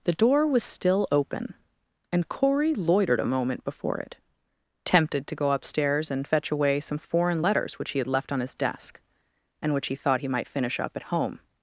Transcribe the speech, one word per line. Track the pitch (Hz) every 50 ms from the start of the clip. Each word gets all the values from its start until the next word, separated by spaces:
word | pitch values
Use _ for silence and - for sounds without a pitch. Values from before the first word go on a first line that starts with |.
| _
The | - 165
door | - 214 247 277 294 302
was | 302 277 240 -
still | - - - - 180 185 202 208 -
open, | - 147 143 _ - - - - - _ _ _ _ _ _ _ _ _ _ _
and | - 180 170
Corey | _ - - - 277 277 285 302 320 311
loitered | 226 170 160 175 208 202 - 123 -
a | -
moment | 120 131 131 123 127 127 - _
before | - - _ - - - -
it, | - - - _ _ _ _ _ _ _ _ _ _ _ _ _ _
tempted | - - 170 156 - - 143 147
to | - 151
go | - 147 139
upstairs | 139 139 - - - - 147 143 143 147 160 -
and | 139 135
fetch | 139 - - 151 - -
away | 151 147 147 139 139 147
some | - - 147 151
foreign | - _ - 170 175 175 175 160
letters | 156 190 208 - - - -
which | - - -
he | - 139
had | 127
left | 131 131 131 - -
on | 143 131
his | 123 127 -
desk, | - 139 113 - - - - - - _ _ _ _ _ _ _ _ _ _ _ _
and | - 151
which | 147 139 -
he | - 139
thought | - - 147 131 123
he | 131
might | 131 131 123 -
finish | - _ 143 127 120 - -
up | - - _
at | - -
home. | - - - 131 104 - - _ _ _ _